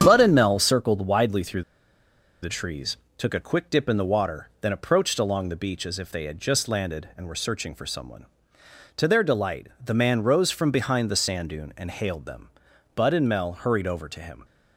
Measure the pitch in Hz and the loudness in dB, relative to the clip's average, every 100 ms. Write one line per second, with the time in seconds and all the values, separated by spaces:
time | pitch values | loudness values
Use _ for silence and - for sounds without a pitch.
0 | 175 240 226 143 107 101 - 127 113 101 | 8 8 8 8 6 4 2 2 2 0
1 | 98 101 120 98 87 95 85 _ _ _ | 2 2 2 0 -4 -6 -8 _ _ _
2 | _ _ _ _ 85 - 90 73 65 - | _ _ _ _ -10 -6 -8 -6 -10 -12
3 | _ - 120 90 - 175 - 151 131 104 | _ -6 -4 -4 -2 -4 0 -2 0 0
4 | 92 104 92 76 - _ 107 98 - 180 | 2 0 0 -6 -16 _ -6 -6 0 2
5 | 185 - 101 98 92 85 98 90 90 90 | 2 -2 -2 -2 -4 -6 -6 -6 -8 -8
6 | 90 87 76 82 - 135 - 104 92 78 | -8 -8 -8 -6 -2 -2 0 -2 -2 -6
7 | - - 90 78 - 107 82 - - - | -12 -14 -12 -8 -6 -6 -8 -12 -10 -10
8 | 64 58 - _ _ _ - - - - | -12 -18 -20 _ _ _ -20 -20 -18 -2
9 | 156 226 170 110 95 73 - _ 123 113 | 2 2 2 0 -2 -6 -12 _ -2 2
10 | 123 120 110 156 180 - 156 131 - 127 | 2 2 2 2 2 0 0 0 0 0
11 | 113 101 - 90 82 78 73 - 90 - | 0 -2 -2 -4 -6 -8 -10 -10 -12 -6
12 | 104 80 64 62 - _ _ _ _ - | -6 -6 -10 -16 -18 _ _ _ _ 0
13 | 120 170 127 101 87 90 123 110 90 87 | 2 2 2 0 -2 -4 -2 0 0 -6
14 | 78 - 82 65 - _ _ | -8 -14 -14 -16 -20 _ _